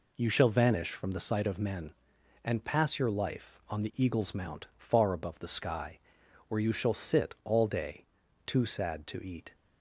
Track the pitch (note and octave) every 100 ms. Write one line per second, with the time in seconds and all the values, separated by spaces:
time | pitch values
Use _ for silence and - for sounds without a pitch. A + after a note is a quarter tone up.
0 | _ - A#2 - B2+ G#2+ A#2+ F#2+ E2 -
1 | F#2+ F#2 - G#2 G#2 F#2 G2+ F#2+ D#2+ _
2 | _ _ _ _ - A2+ - D3+ D#3 -
3 | B2 G2+ F#2+ - - - - G#2 G#2+ -
4 | B2+ A2+ G2 G2+ F#2 D2+ - _ - A#2
5 | G#2 F2 E2 - F2 - F#2 E2 D2 -
6 | _ _ _ - _ G#2+ A2 A2 A#2+ G#2
7 | - D#3 F2+ - - A2+ A2 F#2 D2 -
8 | _ _ _ _ - C3 A#2 - F2 D#2
9 | - - F#2+ E2+ - _ _ _